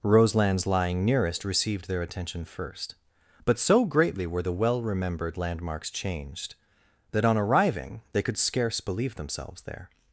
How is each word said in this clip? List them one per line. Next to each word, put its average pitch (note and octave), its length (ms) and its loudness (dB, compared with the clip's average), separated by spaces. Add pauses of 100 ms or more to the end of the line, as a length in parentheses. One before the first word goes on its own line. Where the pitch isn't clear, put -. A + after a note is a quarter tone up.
Roselands G#2 600 6
lying F2+ 400 2
nearest, G#2+ 400 0
received G2 420 -2
their F2+ 140 -2
attention F2 420 -8
first, - 520 -10 (500)
but A#2+ 140 4
so A#3 240 6
greatly D3+ 420 2
were E2+ 180 -2
the F2+ 100 -2
well A#2 280 0
remembered F2+ 560 -2
landmarks E2+ 540 -6
changed, D2+ 640 -8 (560)
that G#2+ 140 0
on A2+ 120 4
arriving, A2 640 0 (120)
they G2+ 100 2
could - 160 -4
scarce A#2 400 -2
believe A2+ 360 -4
themselves - 480 -10
there. - 260 -14 (240)